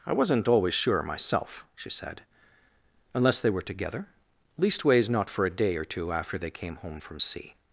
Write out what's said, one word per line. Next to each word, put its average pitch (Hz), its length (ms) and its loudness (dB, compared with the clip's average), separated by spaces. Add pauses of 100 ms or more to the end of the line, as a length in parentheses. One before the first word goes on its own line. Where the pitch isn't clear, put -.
"I - 80 0
wasn't 147 340 2
always 113 260 6
sure 92 300 0
myself," - 600 -4 (100)
she - 140 -14
said, - 320 -10 (920)
"unless 127 260 2
they 120 100 2
were 92 120 0
together. 92 460 -8 (500)
Leastways, 143 520 4
not 113 200 0
for 98 160 0
a 92 60 0
day 90 260 0
or 78 80 -4
two 85 260 -6
after 82 260 -4
they 80 140 -6
came 82 260 -10
home 78 220 -10
from 76 220 -12
sea. - 360 -8 (180)